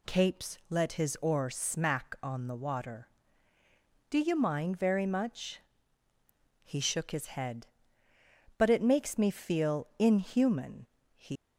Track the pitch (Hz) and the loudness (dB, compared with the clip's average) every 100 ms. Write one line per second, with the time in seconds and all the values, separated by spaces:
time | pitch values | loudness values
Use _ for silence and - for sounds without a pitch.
0 | - 185 185 - - - _ 165 165 - | 0 2 2 0 -14 -14 _ -2 -2 -2
1 | 151 - 160 151 127 - - - 160 131 | -4 -2 0 0 -2 -4 -6 -2 0 -2
2 | - - 135 131 123 123 139 131 123 113 | -6 -10 -8 -6 -6 -6 -4 -6 -6 -12
3 | 117 _ _ _ _ _ _ _ _ _ | -16 _ _ _ _ _ _ _ _ _
4 | _ 294 302 339 214 147 165 185 185 190 | _ 0 2 2 2 0 -2 0 0 2
5 | 196 190 233 - - - _ _ _ _ | 0 -2 -4 -8 -14 -14 _ _ _ _
6 | _ _ _ _ _ _ _ 147 135 165 | _ _ _ _ _ _ _ -4 -2 -4
7 | - 156 - - 127 117 - _ _ _ | -4 -8 -6 -6 -6 -6 -14 _ _ _
8 | _ _ _ _ - _ 220 233 220 285 | _ _ _ _ -20 _ 4 6 6 4
9 | - - 208 - - 165 151 151 - - | 2 0 0 0 -2 0 2 0 -4 2
10 | 220 208 185 247 262 170 123 104 127 _ | 6 6 4 2 4 2 -4 -14 -18 _
11 | _ _ - - _ | _ _ -12 -12 _